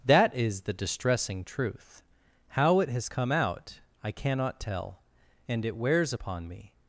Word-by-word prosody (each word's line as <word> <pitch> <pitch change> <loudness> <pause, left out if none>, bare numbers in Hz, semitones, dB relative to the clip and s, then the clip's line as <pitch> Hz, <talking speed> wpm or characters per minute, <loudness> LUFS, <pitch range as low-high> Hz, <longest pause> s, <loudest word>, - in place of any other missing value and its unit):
That 140 +3 +8
is 115 -6 -1
the - - -4
distressing 100 +2 0
truth; - - -6 0.5
how 160 +7 +5
it 190 -6 +2
has 120 -3 -2
come 130 +2 -1
out 150 - -1 0.2
I 105 - -4
cannot 130 0 -2
tell, 95 -2 -7 0.5
and 115 -2 -2
it 115 -1 -3
wears 145 +4 +2
upon 90 -8 -7
me. 100 +3 -16
115 Hz, 155 wpm, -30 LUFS, 95-130 Hz, 0.5 s, That